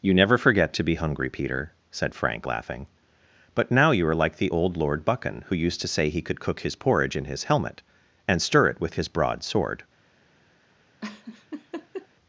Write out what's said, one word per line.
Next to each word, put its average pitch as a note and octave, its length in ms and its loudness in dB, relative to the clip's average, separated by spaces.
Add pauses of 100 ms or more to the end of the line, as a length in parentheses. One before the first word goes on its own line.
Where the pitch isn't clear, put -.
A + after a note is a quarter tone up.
"You F#2+ 120 4
never G2+ 240 6
forget G2 340 4
to - 100 -2
be E2 120 2
hungry, C#2+ 340 -4
Peter," C2 440 -6 (180)
said - 240 -6
Frank, A#1 320 -4
laughing. B1 420 -8 (680)
"But - 180 0
now C#3+ 180 6
you F2+ 160 4
are D#2+ 80 2
like D#2+ 220 0
the G2 140 0
old E2+ 260 0
Lord D#2 300 -2
Buchan, A#1+ 420 -4
who F#2+ 80 0
used E2+ 240 -2
to - 80 -6
say D2+ 220 0
he E2 120 -4
could - 200 -8
cook - 180 -4
his - 160 -8
porridge D#2 400 0
in D2 120 -6
his C#2+ 180 -8
helmet, B2 360 -2 (460)
and F2 160 2
stir C3+ 240 4
it - 140 -2
with - 140 -4
his E2 120 -2
broad B1+ 380 -2
sword." - 400 -4 (2500)